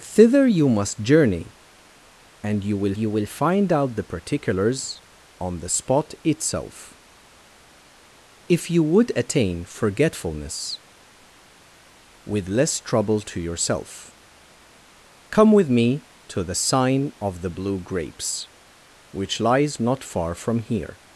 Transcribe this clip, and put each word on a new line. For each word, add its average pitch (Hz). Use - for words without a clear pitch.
Thither 247
you 165
must 104
journey, 110
and 104
you 104
will 98
you 110
will 104
find 180
out 139
the 101
particulars 117
on 90
the 85
spot -
itself. -
If 170
you 170
would 185
attain 95
forgetfulness 98
with 101
less 123
trouble 107
to 95
yourself, -
come 220
with 202
me 123
to 95
the 90
Sign 135
of 92
the 92
Blue 95
Grapes, -
which 98
lies 131
not 123
far 85
from 117
here. 107